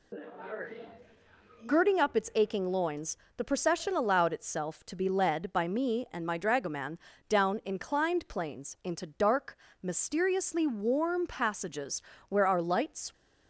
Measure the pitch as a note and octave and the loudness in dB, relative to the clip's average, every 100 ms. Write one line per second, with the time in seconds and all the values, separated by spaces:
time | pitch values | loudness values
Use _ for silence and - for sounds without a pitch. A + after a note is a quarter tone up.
0 | _ - - - F#3+ G#3 F3+ A3 - - | _ -14 -14 -16 -12 -10 -10 -14 -16 -20
1 | - _ _ - _ - A3+ D4+ F4+ F#4 | -20 _ _ -20 _ -20 0 4 4 4
2 | C#4+ A3 - A3 G#3+ G#3 F#3 F#3 E3+ D3 | 2 2 0 2 2 2 0 0 0 -2
3 | D#3+ - _ - A#3 C#4 D#4+ E4+ G4+ F4+ | -8 -10 _ -10 -2 0 2 0 0 0
4 | A3+ F#3 E3+ E3 - E3 D3+ - - F3+ | 2 4 4 0 -6 -6 -6 -8 -14 -4
5 | F#3+ F#3+ F#3 D#3 F3+ F3+ E3+ G#3 C4+ A3+ | 0 2 2 2 -2 -2 0 0 0 -2
6 | - F3 E3 E3+ G3+ B3+ F#3 D3 C3+ E3+ | -4 -6 -4 -2 2 2 0 -4 -6 -8
7 | - - _ G#3 G3 F#3+ G3 F#3+ - C#4+ | -14 -20 _ 4 4 0 -4 -6 -2 0
8 | D#4+ F4 - G3+ D#3+ A#2 C#3 - F3+ E3+ | 2 0 -2 -6 -6 -8 -12 -10 -8 -6
9 | E3 - G#3 C4+ - - - _ F3+ E3+ | -8 2 4 4 -2 -20 -20 _ -6 -4
10 | - D4+ F#4 F#4 - E4+ D#4 A3 G#3+ C#4 | -2 0 2 2 -2 0 0 0 0 2
11 | E4 F4+ F4 - A3+ G3+ F3+ D3 C#3 - | 2 0 -2 0 -2 -2 -6 -6 -6 -8
12 | - - - G3+ F#3+ F3+ E3+ F#3 D#4 - | -10 -20 -2 2 4 4 2 0 0 -8
13 | - _ _ _ | -14 _ _ _